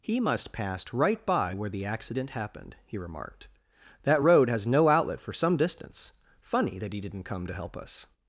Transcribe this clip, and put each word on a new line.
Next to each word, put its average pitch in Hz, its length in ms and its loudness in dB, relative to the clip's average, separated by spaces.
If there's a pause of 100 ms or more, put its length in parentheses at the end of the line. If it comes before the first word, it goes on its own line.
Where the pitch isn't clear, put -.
"He 226 180 -2
must 147 320 0
passed 95 420 -4
right 175 320 0
by 107 300 0
where 101 180 -4
the 98 140 -6
accident 117 460 -6
happened," - 460 -10 (100)
he 107 120 -8
remarked; 80 500 -10 (560)
"that 143 180 4
road 143 300 8
has 110 160 -2
no 143 220 6
outlet 151 320 2
for - 120 -10
some 170 240 2
distance. - 560 -4 (280)
Funny 135 380 -2
that 95 160 -6
he 104 80 -4
didn't 98 240 -8
come 90 220 -6
to 87 80 -6
help 85 220 -8
us." - 300 -10 (220)